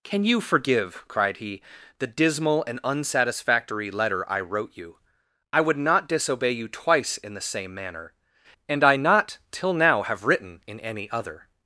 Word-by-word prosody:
"Can 200 -1 -2
you 230 +1 +3
forgive," 135 - 0
cried 100 -1 0
he, 100 -3 -10 0.4
"the 130 - -3
dismal 155 +4 +1
and 120 +2 -7
unsatisfactory 120 -6 0
letter 110 +2 -2
I 100 - -1
wrote 100 +3 -5
you? 85 - -16 0.6
I 160 - +6
would 160 -1 +1
not 155 +3 +2
disobey 130 -6 0
you 115 -2 -6
twice - - +1
in 105 - -15
the 100 - -12
same 95 0 -6
manner, 90 -4 -11 0.5
and 145 0 -1
I 140 -1 +9
not 175 +10 +3
till 185 -1 -2
now 160 - +5
have - - -5
written 90 -2 0
in 105 +1 -14
any 110 -2 -8
other." 115 0 -8
120 Hz, 170 wpm, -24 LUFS, 100-155 Hz, 0.6 s, I